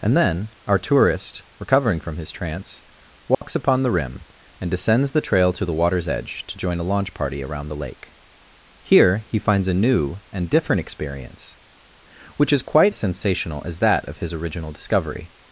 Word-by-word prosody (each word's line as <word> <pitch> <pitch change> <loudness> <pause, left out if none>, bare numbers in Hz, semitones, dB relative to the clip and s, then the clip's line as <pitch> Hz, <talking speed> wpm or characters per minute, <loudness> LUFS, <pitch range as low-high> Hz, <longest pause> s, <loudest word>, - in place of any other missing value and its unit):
And - - +3
then 95 +7 +1 0.2
our - - +3
tourist, - - +2 0.2
recovering 120 -10 +2
from 80 -1 -8
his 80 -2 -6
trance, 85 0 -5 0.4
walks - - 0
upon 130 0 +2
the 125 - +1
rim 70 -8 -3 0.3
and 90 -2 -5
descends 115 +9 +4
the 155 - +2
trail 90 -6 +3
to 95 +3 -4
the 85 - -3
water's 85 +2 +1
edge - - -5
to - - -8
join 90 -1 -3
a 85 +2 -3
launch 100 -1 -1
party 70 0 -4
around 75 +1 -7
the 75 - -6
lake. 65 -5 -10 0.7
Here 100 +5 +5
he 110 - -1
finds 100 -3 +1
a 90 - +2
new 100 - +1
and 90 -3 -4
different - - +2
experience 70 -3 -8 0.8
which 145 0 +3
is 135 - +4
quite 200 +7 +4
sensational 90 -6 0
as 85 -1 -5
that - - +3
of - - -10
his 85 0 -5
original 80 -1 -6
discovery. - - -2
90 Hz, 180 wpm, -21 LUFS, 80-105 Hz, 0.8 s, Here